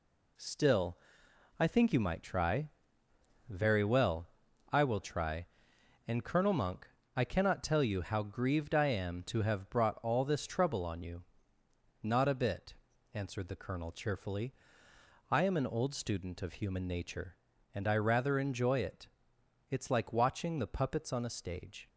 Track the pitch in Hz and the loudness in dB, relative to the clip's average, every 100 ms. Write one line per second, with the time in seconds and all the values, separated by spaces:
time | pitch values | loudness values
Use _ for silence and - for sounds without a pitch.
0 | _ _ _ _ - - 147 107 87 - | _ _ _ _ -12 2 4 4 2 -6
1 | - - - - - - 160 233 240 135 | -20 -20 -20 -20 -20 -2 2 4 4 4
2 | 95 82 - 92 85 113 151 _ _ _ | 2 -2 -4 0 2 0 -4 _ _ _
3 | _ _ _ _ - 92 107 107 104 127 | _ _ _ _ -14 0 2 4 4 4
4 | 110 82 85 _ _ _ - 139 143 101 | 4 0 -6 _ _ _ -2 2 2 0
5 | - 90 80 80 87 _ _ _ _ _ | -2 -2 -2 -2 -8 _ _ _ _ _
6 | - 117 - 175 196 175 92 98 - _ | -4 -4 0 0 2 2 0 -4 -14 _
7 | _ - 123 185 196 - - 151 123 95 | _ -4 0 2 2 0 0 2 2 0
8 | 85 110 104 101 127 151 147 156 147 107 | 0 -2 -2 -2 0 0 2 2 2 0
9 | 90 87 90 117 104 101 95 123 110 - | -2 -6 -4 0 0 0 -2 2 2 0
10 | 113 120 135 147 - - 180 113 85 82 | -2 0 2 -2 -2 0 2 0 -4 -6
11 | 85 85 - _ _ _ _ _ _ _ | -8 -10 -14 _ _ _ _ _ _ _
12 | 107 120 135 131 120 85 - - _ _ | 0 2 2 2 0 -2 -8 -20 _ _
13 | _ 107 95 - 87 92 - 90 82 - | _ -6 -6 -6 -6 -8 -6 -6 -6 -6
14 | 110 95 - 101 123 - - - - - | -4 -4 -2 -4 -4 -8 -20 -20 -20 -20
15 | - - _ 131 190 180 127 113 135 143 | -20 -20 _ 2 2 2 0 0 -2 -2
16 | - 98 92 87 90 - 101 92 92 87 | -2 -2 -4 -6 -8 -4 -4 -2 -2 -4
17 | - 85 85 - _ _ _ 101 98 107 | -4 -8 -10 -14 _ _ _ -4 0 2
18 | 107 120 135 139 139 120 123 131 90 - | 4 2 2 0 -2 0 2 2 -2 -6
19 | - _ _ _ _ _ _ 135 - 123 | -20 _ _ _ _ _ _ -6 0 0
20 | - 113 127 - 170 160 104 - 135 156 | 0 2 2 2 -4 -2 -4 -2 -2 -2
21 | - 123 120 - - 85 95 - - | -4 -4 -4 -8 -8 -8 -10 -16 -18